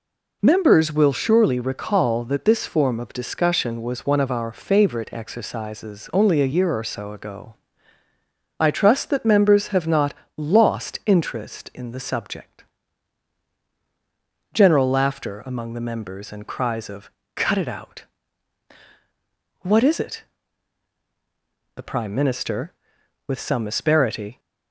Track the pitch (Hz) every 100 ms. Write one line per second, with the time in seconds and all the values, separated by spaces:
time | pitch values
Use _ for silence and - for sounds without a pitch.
0 | _ _ _ _ 214 370 339 165 156 151
1 | 143 135 - 226 196 123 120 131 - 196
2 | 127 117 120 143 - 226 - 160 139 117
3 | 123 - 123 - 175 170 120 117 117 123
4 | - 143 131 123 117 - - 202 196 117
5 | 110 113 107 120 - 117 107 107 110 104
6 | - 185 214 156 135 151 185 120 117 -
7 | 104 104 107 101 98 - _ _ _ _
8 | _ _ _ _ _ _ 156 147 202 269
9 | - 277 220 208 208 208 - 190 160 160
10 | 143 - _ - 151 208 185 104 - -
11 | - 185 - 113 - - - - 120 123
12 | - 123 101 - - _ _ _ _ _
13 | _ _ _ _ _ _ _ _ _ _
14 | _ _ _ _ _ - 196 151 131 135
15 | 139 - 110 104 131 123 117 117 117 117
16 | 101 95 104 104 104 - 123 113 107 101
17 | - _ _ - - 202 135 101 - -
18 | _ _ _ _ _ _ _ - - _
19 | _ _ _ _ _ _ 180 214 262 330
20 | - - _ _ _ _ _ _ _ _
21 | _ _ _ _ _ _ _ - - 127
22 | 107 110 143 123 - 110 165 _ _ _
23 | _ _ - 135 - 131 107 - - 156
24 | 120 - 104 - _ _ _